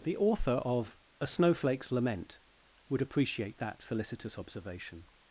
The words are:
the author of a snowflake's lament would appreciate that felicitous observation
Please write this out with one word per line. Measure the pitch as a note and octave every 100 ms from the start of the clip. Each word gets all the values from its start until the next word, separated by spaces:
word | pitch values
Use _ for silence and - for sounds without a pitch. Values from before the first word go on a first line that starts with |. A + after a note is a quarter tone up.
the | D#3 -
author | G#3 A3+ - B2
of | B2+ B2 A2 - - _
a | C#3+
snowflake's | - F3 E3 C#3 C3+ -
lament | B2 B2 G2 - - - - - - -
would | C3
appreciate | C3+ D3 C3+ - G#2 -
that | A2 -
felicitous | - A2+ G#2+ A2+ G#2+ -
observation | - G#2+ F#2 F2+ - E2+ E2 - -